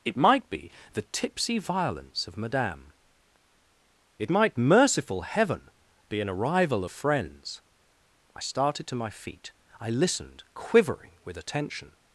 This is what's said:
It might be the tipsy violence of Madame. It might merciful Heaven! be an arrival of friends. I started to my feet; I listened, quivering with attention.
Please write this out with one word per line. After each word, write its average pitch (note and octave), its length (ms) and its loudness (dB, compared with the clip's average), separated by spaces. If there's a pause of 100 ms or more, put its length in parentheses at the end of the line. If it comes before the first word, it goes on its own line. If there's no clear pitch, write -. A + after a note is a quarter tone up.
It A#2 140 -4
might A3 320 4
be D#2 220 -8 (220)
the G#2+ 100 -4
tipsy - 560 -4
violence C#3 680 -4
of F2 100 -12
Madame. G#2+ 540 -2 (1300)
It G#2+ 140 -4
might G3+ 280 2
merciful C3+ 680 4
Heaven! E3 400 -2 (460)
be G#2 120 -2
an G2 80 -2
arrival B2 560 0
of F2 80 -6
friends. A#2 680 -4 (760)
I - 60 -14
started D3 480 -2
to C3 80 -6
my A2+ 140 -4
feet; - 420 -14 (280)
I G#2+ 100 -6
listened, A#2 540 -2 (100)
quivering - 580 2 (120)
with E2+ 140 -12
attention. C#3+ 540 -6 (220)